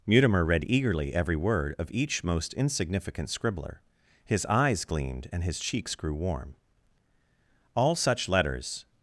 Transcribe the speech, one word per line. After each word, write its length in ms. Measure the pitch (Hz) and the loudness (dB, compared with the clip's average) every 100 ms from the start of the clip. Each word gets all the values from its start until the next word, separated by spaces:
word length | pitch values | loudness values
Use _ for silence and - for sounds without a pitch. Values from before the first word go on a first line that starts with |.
| - | 6
Mutimer 360 | 117 135 95 | 6 8 6
read 220 | 82 85 76 | 4 2 4
eagerly 460 | 127 131 82 69 | 2 2 0 0
every 220 | 85 82 | 0 0
word 400 | 87 95 101 73 - | 0 0 0 -2 -4
of 140 | 82 | -6
each 320 | 117 151 - | -4 -4 -4
most 320 | 87 85 - | -2 -2 -2
insignificant 760 | - 139 - 85 98 - - 76 | -4 -2 -2 -2 -4 -4 -8 -8
scribbler; 520 | - 120 92 - - _ _ _ _ | -4 -4 -4 -10 -14 _ _ _ _
his 220 | - 104 - | -2 -2 2
eyes 360 | 110 143 104 | 2 2 0
gleamed 460 | - 80 67 64 - | -2 -4 -2 -6 -6
and 140 | 87 | -4
his 160 | 85 - | -2 -4
cheeks 340 | - 120 - | -4 -6 -6
grew 200 | - 82 | -6 -4
warm. 400 | 76 92 69 62 67 _ _ _ _ _ _ _ _ _ _ _ | -2 -2 -4 -8 -18 _ _ _ _ _ _ _ _ _ _ _
All 220 | 117 135 165 | 0 2 2
such 320 | 139 120 - | 0 0 2
letters 560 | 92 78 64 - - - _ | 2 2 -2 -8 -12 -16 _